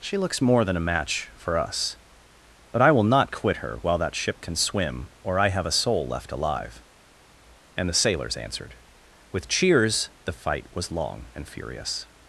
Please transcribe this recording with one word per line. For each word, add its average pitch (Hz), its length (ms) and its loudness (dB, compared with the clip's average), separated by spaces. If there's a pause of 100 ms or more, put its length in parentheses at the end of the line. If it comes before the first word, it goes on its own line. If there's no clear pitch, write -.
"She - 160 -4
looks 185 240 -2
more 123 240 6
than 95 100 0
a 85 60 0
match 85 560 -2
for 85 200 -2
us, - 380 -2 (760)
but 113 100 2
I 143 100 8
will 123 120 6
not 123 280 4
quit - 260 0
her 58 240 -8
while 85 160 2
that 82 180 -2
ship - 240 -4
can 85 160 -6
swim 69 540 -2 (120)
or 92 160 0
I 101 120 4
have 92 160 0
a 82 40 -2
soul 85 380 0
left 62 240 -6
alive;" 67 500 -4 (920)
and 90 120 0
the 85 60 -2
sailors 76 420 0
answered - 380 -10 (560)
with 98 160 -4
cheers. 127 640 4 (140)
The - 80 -4
fight 73 420 -4
was 90 160 -6
long 64 460 -6
and 73 120 -12
furious. - 600 -10 (200)